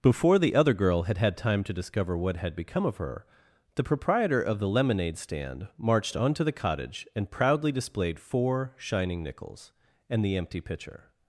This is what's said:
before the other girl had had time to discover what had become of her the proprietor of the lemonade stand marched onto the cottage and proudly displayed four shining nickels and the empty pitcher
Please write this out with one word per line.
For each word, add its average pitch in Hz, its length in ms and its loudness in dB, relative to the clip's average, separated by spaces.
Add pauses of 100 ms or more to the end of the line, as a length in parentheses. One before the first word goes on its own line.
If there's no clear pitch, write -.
before 170 380 6
the 170 160 2
other 143 180 6
girl 90 300 4
had 90 160 -2
had 101 180 2
time 101 260 0
to 98 100 -6
discover 90 440 -2
what 87 200 -2
had 85 180 -6
become 120 320 -4
of 104 100 -4
her 71 260 -8 (520)
the 139 80 0
proprietor 165 580 0
of 104 160 0
the 104 100 0
lemonade 98 500 2
stand 71 500 -8 (100)
marched 110 380 0
onto 143 280 0
the 151 80 0
cottage 71 640 -6
and 101 140 -2
proudly 147 420 0
displayed 95 480 -2
four 127 600 -2
shining 90 440 -2
nickels - 520 -12 (360)
and 113 140 2
the 95 140 2
empty 87 240 -4
pitcher - 500 -12 (160)